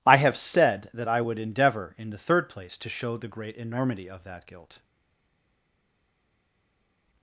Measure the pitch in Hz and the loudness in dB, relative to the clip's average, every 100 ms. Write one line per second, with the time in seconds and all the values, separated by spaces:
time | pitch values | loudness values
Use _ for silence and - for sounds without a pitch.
0 | - 135 143 120 - 175 147 101 101 113 | 8 8 6 0 0 4 4 2 -8 -8
1 | 113 120 117 110 110 107 139 113 95 - | -2 0 -2 -4 -6 2 2 2 -10 -12
2 | 110 104 - 175 - - 90 - 113 - | -14 -12 0 0 0 -16 -18 -14 -12 -8
3 | 120 117 113 110 107 113 113 120 131 101 | -8 -8 -10 -12 -14 -12 -8 -2 -2 -4
4 | 92 95 95 87 - 92 82 - _ _ | -10 -16 -16 -16 -18 -20 -20 -20 _ _
5 | _ _ _ _ _ _ _ _ _ _ | _ _ _ _ _ _ _ _ _ _
6 | _ _ _ _ _ _ _ _ _ _ | _ _ _ _ _ _ _ _ _ _
7 | _ _ | _ _